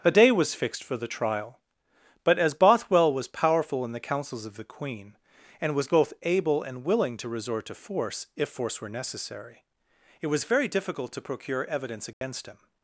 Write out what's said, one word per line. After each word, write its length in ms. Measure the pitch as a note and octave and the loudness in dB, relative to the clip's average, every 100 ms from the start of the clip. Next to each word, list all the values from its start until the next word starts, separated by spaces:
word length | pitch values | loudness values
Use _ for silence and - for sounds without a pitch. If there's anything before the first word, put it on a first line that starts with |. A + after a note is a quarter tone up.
A 60 | F3 | 6
day 220 | G3 B3 | 8 6
was 240 | G#3+ D3 | 6 0
fixed 280 | - A#2+ - | -2 -6 -6
for 140 | - B2 | -8 -8
the 100 | A2+ | -6
trial, 520 | - A2+ G#2+ G#2+ _ _ _ _ _ _ _ | -4 -2 -2 -6 _ _ _ _ _ _ _
but 160 | - F3 | 2 4
as 160 | D#3+ | 2
Bothwell 580 | C3+ F#3+ A3+ - F3+ E3 | 6 6 6 4 4 4
was 140 | C3+ A#2+ | 2 -6
powerful 580 | - D#3+ E3 D#3 C3 | 0 2 2 0 -4
in 60 | A#2+ | -6
the 80 | A#2 | -8
councils 480 | - C#3+ C#3+ A#2+ G#2+ | -6 -6 -6 -10 -10
of 100 | G2+ | -12
the 60 | |
queen 520 | G#2+ - C#3+ A2 G2+ _ _ _ - - | -16 -10 -10 -10 -14 _ _ _ -20 -8
and 140 | D#3 | -4
was 120 | C#3+ C3+ | -2 4
both 240 | E3+ C#3+ - | 4 4 0
able 420 | E3+ F#3 D#3 D3 | -2 0 2 0
and 220 | - B2+ C3+ | -2 -8 -2
willing 320 | A#3 D3 A#2 | 0 0 -4
to 100 | A#2+ | -6
resort 380 | A#2 A2 A2 - | -6 -4 -6 -6
to 80 | |
force 540 | G#2 - F#3+ A2 - - - | -16 -8 -4 -4 -6 -14 -6
if 100 | C#3+ | -6
force 320 | - A#2 - | -2 -6 -6
were 80 | G#2+ | -8
necessary, 800 | A2+ C3 G#2+ - G#2+ A#2 A#2 _ _ _ _ _ _ | -8 -8 -10 -10 -12 -14 -20 _ _ _ _ _ _
it 60 | D#3 | -2
was 180 | D3 - | -2 2
very 240 | B3 B3+ | 0 2
difficult 420 | G3 F#3+ C#3+ B2 | -2 -2 -6 -6
to 100 | - | -8
procure 440 | - B2+ - C3 C#3+ | -8 -8 -4 -4 -2
evidence 420 | D3 B2+ A2 - | -4 -6 -10 -12
against 380 | - C3 B2 - | -8 -8 -8 -14
him. 140 | G#2+ _ _ | -20 _ _